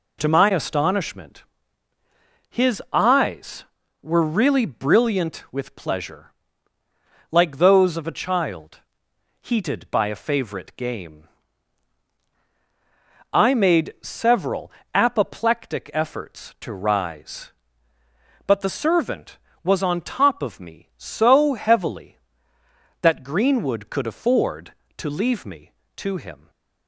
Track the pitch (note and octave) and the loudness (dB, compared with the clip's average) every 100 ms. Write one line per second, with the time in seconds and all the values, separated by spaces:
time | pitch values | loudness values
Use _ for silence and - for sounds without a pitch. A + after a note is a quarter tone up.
0 | _ _ D#3 D#3+ G3+ F3+ - D3 D#3 G3 | _ _ 2 4 4 2 -2 -2 0 -2
1 | - G2+ D2+ - _ _ _ _ _ _ | -6 -12 -16 -20 _ _ _ _ _ _
2 | _ _ _ _ _ - B3+ G#3+ - D3 | _ _ _ _ _ 0 0 0 -2 0
3 | G#3 C4+ D3+ D#2+ - - - _ _ _ | 4 2 0 -4 -14 -18 -20 _ _ _
4 | D#3 E3+ D#3 E3 C4 C#4 G#3 A#2 C3+ G3+ | 0 2 2 2 2 2 -2 -4 2 4
5 | A#3+ G3 E3 - - C3+ - - D#3+ F#2 | 4 0 -2 -6 -10 -8 -8 -10 -6 -6
6 | - D2+ - _ _ _ _ _ _ _ | -6 -14 -20 _ _ _ _ _ _ _
7 | _ _ _ E3 F3 C3+ F3+ G3 F#3 D#3+ | _ _ _ 2 2 2 4 6 4 -2
8 | D3+ - - F3+ C#3 F2 D#2 - _ _ | -8 -10 -6 -4 -4 -8 -14 -20 _ _
9 | _ _ _ _ - A#3 E3 G#2 - A#2+ | _ _ _ _ -4 -4 -4 -8 -2 -2
10 | G#2 G#2 - C#3+ A2+ G2 - - B2 A#2 | -2 -4 -4 -4 -4 -8 -12 -8 -8 -6
11 | E2 D#2 E2 _ _ _ _ _ _ _ | -12 -18 -20 _ _ _ _ _ _ _
12 | _ _ _ _ _ _ _ _ _ _ | _ _ _ _ _ _ _ _ _ _
13 | _ _ _ D3 A3 C4 G3 E3 D3+ - | _ _ _ 2 2 4 4 4 0 -12
14 | - - A#3 A#3+ C#3+ F#2+ D2+ - _ F#3+ | -16 -2 2 2 0 -6 -8 -20 _ 0
15 | A#3 A#3 - - A3+ A#3 - C#3 - D#3 | 0 0 -2 -2 -2 -2 -4 -8 -4 -4
16 | C3+ G#2+ D#2 - - - C3 G2 G#2 G2+ | -4 -6 -12 -16 -20 -14 -10 -4 0 0
17 | F2 D#2 - - - _ _ _ _ _ | 0 -8 -16 -16 -18 _ _ _ _ _
18 | _ _ _ _ - G3 F#3+ - D#4 F4 | _ _ _ _ 0 0 0 -2 0 0
19 | G3 F2 - - _ _ F3 F#3+ F#3 F3 | 0 -8 -10 -20 _ _ 0 0 2 -2
20 | - - C#4 - B2 - F2 D#2+ _ _ | -4 0 0 2 -8 -8 -16 -16 _ _
21 | - - A3+ C4+ D4+ A3+ - A3+ E3+ F2+ | -16 2 6 6 4 0 2 2 2 -6
22 | D2+ _ _ _ _ _ _ _ _ _ | -14 _ _ _ _ _ _ _ _ _
23 | E3+ C3+ C3 D#3+ C4 C4 D3 A2+ - C#3 | 0 0 -4 0 2 2 0 -4 -4 -4
24 | A#2 - A#3+ B3+ A2 D#2 F2+ _ _ - | -4 -2 0 2 2 -4 -14 _ _ -10
25 | D3 D3 B3 A#3+ G#2 D#2+ D2+ _ _ - | -8 -4 -2 -4 -8 -14 -18 _ _ -10
26 | G3 F#3+ G2 C#2+ D#2 _ _ _ | -8 -6 -10 -16 _ _ _ _